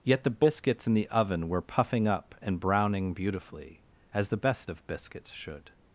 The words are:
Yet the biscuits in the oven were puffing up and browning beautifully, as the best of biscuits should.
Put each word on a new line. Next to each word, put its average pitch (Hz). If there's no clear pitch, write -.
Yet 131
the 131
biscuits 139
in 117
the 107
oven 98
were 87
puffing 117
up 98
and 92
browning 98
beautifully, 92
as 104
the 107
best 127
of 82
biscuits -
should. -